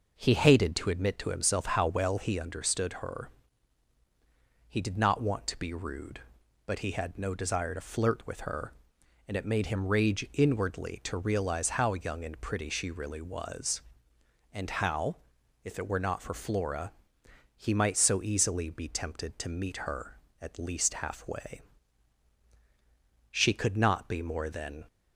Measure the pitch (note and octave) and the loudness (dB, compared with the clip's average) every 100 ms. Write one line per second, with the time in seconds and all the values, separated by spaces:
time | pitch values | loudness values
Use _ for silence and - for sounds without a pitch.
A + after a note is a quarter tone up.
0 | _ _ - A#2 D3+ C3 F2 D#2+ G2+ F2+ | _ _ 4 8 10 10 8 0 -2 0
1 | G2 - G#2 F2+ - F#2+ - - E2 F#2 | 0 0 -4 0 0 0 0 2 2 2
2 | F#2 G2+ - F#2 E2 - - - F2+ - | 0 0 -2 -2 -4 -4 -2 -2 -2 -4
3 | F2+ - C3+ - _ _ _ _ _ _ | -8 -8 -12 -16 _ _ _ _ _ _
4 | _ _ _ _ _ _ _ A#2 F#2+ F#2+ | _ _ _ _ _ _ _ -4 -2 2
5 | G#2+ - A2 G2 - - F2 E2 D#2 C#2 | 4 4 0 -2 -4 -6 -6 -6 -6 -8
6 | D#2+ - - - _ _ - G2 G2+ - | -10 -14 -18 -20 _ _ -6 -2 -2 -2
7 | F2 F#2+ G2 F2+ F#2 F2+ E2+ F2 - - | -6 -4 -4 -2 0 0 0 -4 -4 2
8 | A2+ A2+ - - - - - - _ _ | 4 2 -4 -8 -4 -4 -6 -12 _ _
9 | _ _ - G2 G2 A2 G#2+ G2+ F#2+ G#2+ | _ _ -4 -2 2 0 2 0 4 6
10 | A2 G2+ - - C#3+ A#2 F#2+ - F2 E2+ | 6 4 -2 4 4 4 0 -2 -8 -8
11 | - F#2 G#2 G#2 F#2+ E2 E2 - A#2 F#2+ | -6 -2 0 2 0 0 0 2 0 0
12 | F2+ D#2+ E2 D#2 - G2 D2+ - F2+ D#2+ | -4 -4 -6 -8 -6 -4 -4 -4 -4 -6
13 | C#2+ D#2 F2 - - - - - - - | -6 -8 -8 -8 -6 -6 -4 -4 -6 -20
14 | _ _ _ _ _ G#2 F#2 - F#2+ D2+ | _ _ _ _ _ -6 -4 0 0 2
15 | G#2+ F3+ _ _ _ _ G2 - F#2+ F#2+ | -2 -4 _ _ _ _ -10 -8 -2 0
16 | F#2+ - - - - G2+ D#2+ D2 F#2 - | 0 -2 -4 -8 -2 -2 0 -4 -6 -12
17 | _ _ - - _ _ - G#2 G#2 - | _ _ -20 -20 _ _ 0 2 2 4
18 | - G2 G#2 G2+ - F2+ D#2+ D#2 D#2+ - | 4 4 2 2 2 2 -2 -4 -6 -4
19 | D#2+ - E2 - F2 E2+ F#2 - - C2+ | -6 -6 -10 -6 -6 -2 -4 -4 -4 -4
20 | - - _ _ D#2+ - E2+ F2 - - | -8 -16 _ _ -12 -8 -6 0 -2 0
21 | D#2 - - - - - - _ _ _ | -6 -6 -8 -8 -10 -14 -18 _ _ _
22 | _ _ _ _ _ - _ _ _ _ | _ _ _ _ _ -20 _ _ _ _
23 | _ _ _ - - G2+ A#2 G2+ A2 F#2 | _ _ _ 2 2 4 0 4 4 4
24 | - E2+ E2+ D#2+ D#2 D#2 D2+ D2 C#2+ _ | 0 -4 -2 -4 -4 -6 -8 -10 -16 _
25 | _ | _